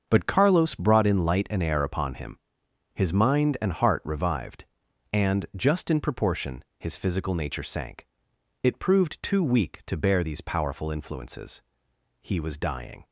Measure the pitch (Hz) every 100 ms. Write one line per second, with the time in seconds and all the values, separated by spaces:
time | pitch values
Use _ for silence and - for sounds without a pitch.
0 | _ 110 - - 202 180 139 - 92 110
1 | 104 101 82 92 - 101 82 76 71 80
2 | 69 65 57 - _ _ _ _ _ -
3 | 90 95 113 147 147 - 104 82 120 85
4 | - 76 87 73 53 - - _ _ _
5 | _ 107 98 98 87 92 131 175 - 156
6 | 151 127 101 82 73 64 - _ 85 -
7 | 95 90 95 87 73 78 76 85 60 -
8 | _ _ _ _ _ _ 170 - - 196
9 | 170 - - 196 156 123 87 - - 82
10 | 98 95 80 76 - 85 73 71 78 78
11 | - 69 58 - 52 - _ _ _ _
12 | _ _ - 92 78 71 82 64 57 -
13 | -